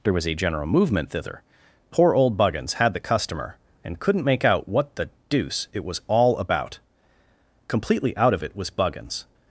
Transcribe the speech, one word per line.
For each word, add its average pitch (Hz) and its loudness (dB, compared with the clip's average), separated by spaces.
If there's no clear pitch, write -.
There 101 2
was 85 0
a 82 0
general 80 -2
movement 113 2
thither. - -8
Poor 170 4
old 123 2
Buggins 80 0
had 117 2
the 87 -6
customer - -4
and 82 -10
couldn't 196 0
make 135 2
out 101 2
what 104 -2
the 80 -4
deuce 92 -2
it 98 -6
was 85 -8
all 120 4
about! 85 -2
Completely 127 -2
out 117 4
of 85 -4
it - -10
was 98 -8
Buggins. - -4